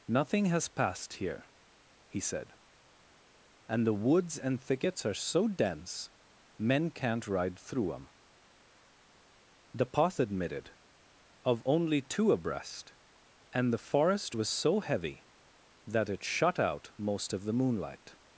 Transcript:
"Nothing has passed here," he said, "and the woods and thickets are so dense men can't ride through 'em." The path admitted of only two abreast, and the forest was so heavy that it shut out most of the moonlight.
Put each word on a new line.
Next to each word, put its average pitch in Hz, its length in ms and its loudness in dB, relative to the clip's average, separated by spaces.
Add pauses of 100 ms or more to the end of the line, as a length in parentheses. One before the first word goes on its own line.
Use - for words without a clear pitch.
"Nothing 170 380 2
has 170 220 2
passed - 460 -2
here," 85 320 -6 (600)
he - 120 -6
said, 76 340 -6 (1120)
"and 113 180 0
the 110 80 4
woods 156 440 2
and 131 240 -2
thickets 156 440 -2
are 107 80 0
so 180 340 0
dense 92 640 -2 (480)
men 139 340 2
can't 117 360 -2
ride 92 320 0
through 101 340 -2
'em." 67 160 -12 (1600)
The 120 120 2
path 165 340 2
admitted 90 520 -2 (720)
of 120 220 2
only 156 360 2
two 208 300 2
abreast, 82 600 -4 (600)
and 127 200 2
the 113 40 0
forest 160 580 2
was 110 160 -2
so 190 320 0
heavy 85 460 -4 (600)
that 107 220 0
it 98 140 -6
shut - 360 0
out 82 380 -2
most 104 360 -2
of 98 120 -6
the 107 80 -2
moonlight. 113 640 -2 (220)